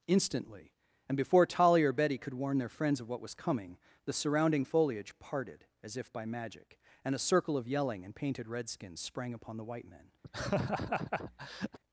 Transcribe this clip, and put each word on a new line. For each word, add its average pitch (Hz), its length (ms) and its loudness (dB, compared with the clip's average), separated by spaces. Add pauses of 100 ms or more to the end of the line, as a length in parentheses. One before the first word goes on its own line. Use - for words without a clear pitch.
Instantly, 113 640 0 (340)
and 139 100 0
before 170 280 8
Tolly 170 380 6
or 135 100 4
Betty 143 240 2
could 131 160 -8
warn 139 240 0
their 123 120 0
friends 143 300 0
of 113 100 -10
what 120 120 -4
was - 140 -12
coming, 98 420 -4 (280)
the 143 80 -4
surrounding 151 520 2
foliage 135 540 0
parted, 110 460 -8 (180)
as 107 140 -8
if 123 140 -8
by 110 140 -8
magic, 113 540 -10 (240)
and 135 100 -2
a 135 60 -2
circle 165 380 2
of 117 100 -4
yelling 127 380 -2
and 101 100 -12
painted 131 320 -4
Redskins 113 520 -10
sprang 123 340 -8
upon 113 240 -12
the 110 80 -8
white 120 200 -10
men. 90 260 -20 (1800)